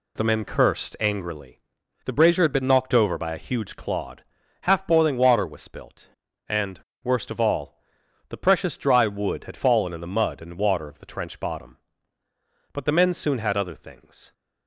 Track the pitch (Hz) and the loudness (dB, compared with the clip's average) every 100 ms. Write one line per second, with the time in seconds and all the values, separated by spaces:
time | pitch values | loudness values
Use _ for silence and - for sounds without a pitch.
0 | _ - 113 110 107 - 120 - - - | _ -4 -2 0 -2 2 2 2 -8 -2
1 | 107 104 87 78 65 _ _ _ _ _ | -2 -2 -6 -8 -12 _ _ _ _ _
2 | - 120 165 170 160 135 131 131 - 123 | -6 4 4 4 0 0 4 2 4 2
3 | 104 85 82 82 - 123 104 - - 90 | 4 0 -4 -6 -4 -4 -4 -8 -4 -4
4 | 69 62 _ _ _ _ - 190 - 160 | -4 -14 _ _ _ _ 0 0 4 4
5 | 160 127 127 117 87 73 - 76 62 - | 4 4 4 4 0 -6 -12 -12 -14 -20
6 | - _ _ _ _ 107 98 92 _ _ | -20 _ _ _ _ -2 -2 -6 _ _
7 | 120 123 - - 113 85 73 _ _ _ | -2 -2 -2 -2 0 0 -4 _ _ _
8 | _ _ _ - - 190 175 - 139 123 | _ _ _ -2 0 2 0 -2 2 4
9 | 113 101 101 78 - - 131 117 90 85 | 4 0 -2 -2 -8 -2 2 2 0 -4
10 | 85 101 98 71 85 87 104 92 73 - | -4 -2 -2 -4 -12 -2 0 0 -4 -14
11 | - - 85 - 90 80 64 - _ _ | -12 -10 -8 -6 -6 -6 -10 -20 _ _
12 | _ _ _ _ _ _ _ - 135 156 | _ _ _ _ _ _ _ -4 0 2
13 | 180 170 151 131 107 98 92 76 - 64 | 2 2 -2 0 -2 -2 -4 -8 -16 -20
14 | _ - - _ _ _ | _ -18 -18 _ _ _